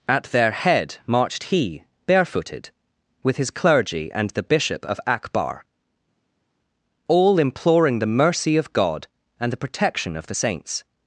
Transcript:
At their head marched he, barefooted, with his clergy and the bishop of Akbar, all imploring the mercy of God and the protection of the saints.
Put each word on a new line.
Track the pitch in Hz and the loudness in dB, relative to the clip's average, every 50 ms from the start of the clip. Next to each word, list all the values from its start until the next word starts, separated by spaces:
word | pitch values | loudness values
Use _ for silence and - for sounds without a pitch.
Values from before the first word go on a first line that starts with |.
| _ | _
At | - 135 139 - | 0 -2 -2 -2
their | - - 123 117 110 | 0 2 2 2 2
head | 101 - - 180 165 117 82 73 - - _ | 0 0 2 2 2 2 0 -4 -12 -14 _
marched | - 117 123 123 - - - - | 0 0 2 2 0 -4 -10 -4
he, | - 190 180 131 90 78 - _ _ _ _ _ | -2 0 0 0 -2 -6 -10 _ _ _ _ _
barefooted, | - 185 190 175 - - 95 80 - - - - - _ _ _ _ _ _ _ _ _ _ - | 2 2 2 2 0 -4 -6 -6 -6 -14 -14 -14 -18 _ _ _ _ _ _ _ _ _ _ -2
with | 131 131 | -2 -2
his | - 135 - | 0 -4 -6
clergy | _ - - 175 156 131 107 - - 80 78 - | _ 0 2 4 4 4 2 0 -4 -6 -6 -6
and | - 104 107 101 | -4 -4 -4 -2
the | _ 104 98 | _ -6 0
bishop | _ 151 156 - - 90 - - | _ 0 0 0 -2 -4 -6 -4
of | - 104 - - | -6 -6 -4 -2
Akbar, | - 123 110 - - - 107 80 64 65 - - _ _ _ _ _ _ _ _ _ _ _ _ _ _ _ _ _ _ _ _ _ _ _ _ _ _ _ _ | -2 -2 -2 -4 -4 -4 -2 -2 -2 -6 -10 -16 _ _ _ _ _ _ _ _ _ _ _ _ _ _ _ _ _ _ _ _ _ _ _ _ _ _ _ _
all | - 165 175 185 196 202 170 | 2 2 4 4 4 4 4
imploring | 147 131 - - - 175 160 170 165 143 123 113 | 2 0 -2 0 2 4 4 6 4 4 2 0
the | 107 107 110 | 0 0 2
mercy | 123 147 170 170 - - 160 156 | 2 2 2 2 0 -2 0 0
of | 156 151 - _ | 0 -2 0 _
God | 110 98 85 78 76 - _ _ _ _ _ _ _ | 0 0 0 -2 -6 -10 _ _ _ _ _ _ _
and | 117 120 | -6 -6
the | 123 - 143 | -4 -6 -8
protection | 135 - - 208 180 - - - 92 80 | -10 -4 -2 -2 -2 -2 -4 -8 -6 -8
of | 80 - | -8 -8
the | - 98 | -8 -6
saints. | - - 120 92 76 - - - - - _ _ _ _ | -4 -2 -2 -4 -4 -8 -10 -10 -10 -12 _ _ _ _